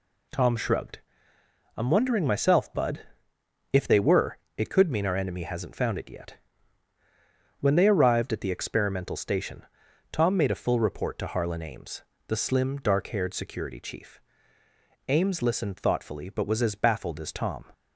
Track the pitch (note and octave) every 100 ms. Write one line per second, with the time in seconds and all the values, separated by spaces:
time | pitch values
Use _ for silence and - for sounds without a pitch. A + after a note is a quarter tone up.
0 | _ _ _ - B2 A#2 - F2+ G1+ -
1 | _ _ _ _ _ _ _ - B2 F3
2 | C4 A#3 D3 G#2 - E3 - - C2+ D3+
3 | - _ _ _ _ _ _ C#3 - G#2+
4 | A2 F3 C2+ - _ - G#2+ - F#3 A2+
5 | G2 F#2 F#2+ F2 E2 A2 F2+ - B2 F#2
6 | - B1 - - _ _ _ _ _ _
7 | _ _ _ _ _ _ C#3+ D3+ G3+ G3
8 | B2+ A#2 A#2 A2 G2 F2+ - A2+ G#2 F#2+
9 | F2+ D#2+ - G2 - - - _ _ _
10 | _ - E3+ G3 C#3 G2+ - B2 G#2+ -
11 | E2 - - F#2 F2 E2 D#2+ A1+ - -
12 | _ _ - A2 - C3 C3 C#3 A2 G2
13 | - G#2 F#2 - F#2+ - D2+ A#1+ - -
14 | - - _ _ _ _ _ _ _ _
15 | - D3 G3 F3+ A#2+ - G2+ F#2+ G#2 E2+
16 | - D2+ E2 - G2+ A2 A#2 G2+ A#2 G#2+
17 | F2+ D#2 D#2 - G#2+ C2+ - _ _